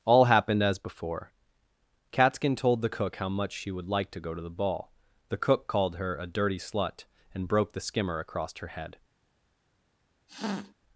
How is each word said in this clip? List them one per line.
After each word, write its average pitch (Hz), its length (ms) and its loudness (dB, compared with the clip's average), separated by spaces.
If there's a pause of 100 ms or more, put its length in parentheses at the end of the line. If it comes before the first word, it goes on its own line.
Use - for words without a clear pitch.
All 123 220 8
happened 107 380 4
as 98 160 2
before. - 520 -8 (800)
Catskin 131 440 2
told 120 260 2
the 117 80 -2
cook 101 300 -4
how 95 120 -4
much 98 240 -2
she - 200 -8
would 90 160 -6
like 98 220 -2
to 90 100 -10
go 82 120 -6
to 82 80 -8
the 85 80 -10
ball, 90 440 -4 (360)
the - 80 -2
cook - 300 0
called 95 300 0
her 92 200 -4
"a 85 80 -8
dirty 98 320 0
slut," - 460 -4 (320)
and 95 140 -4
broke 104 240 2
the 92 80 -6
skimmer 90 400 -2
across - 380 -6
her 82 100 -10
head. 80 300 -12 (2000)